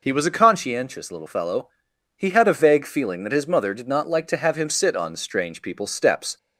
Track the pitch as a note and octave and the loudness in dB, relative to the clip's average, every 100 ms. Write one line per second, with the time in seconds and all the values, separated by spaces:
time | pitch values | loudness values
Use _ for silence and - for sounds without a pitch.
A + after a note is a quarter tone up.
0 | C#3 C3+ D#3+ - A3+ G3 C3 A#2+ C3 - | 0 0 -2 4 4 4 -2 -6 -6 -12
1 | - E2+ D#2 F#2+ F2 G#2+ - _ _ _ | -12 -12 -6 -6 -2 -4 -6 _ _ _
2 | _ _ F#3+ G3+ A3 D#3 D#3 D3 C3 D3+ | _ _ 0 4 4 6 6 6 2 -4
3 | A#2 F2+ G#2 C#3+ C#3+ F3 G2+ G#2 B2 C#3+ | -2 -4 -2 -2 2 0 0 -6 -4 -4
4 | D#3 E3 E3 D#3 D#3+ D#3 D#3 - F#3+ F#2 | 0 -4 -2 0 0 -2 -4 0 0 0
5 | E2 E2 - G#2 E2+ E2 G#2 E2+ G2+ - | -6 -8 -4 -4 -4 -8 -10 -8 -8 2
6 | C#3+ D#2+ - - _ | 2 2 -4 -12 _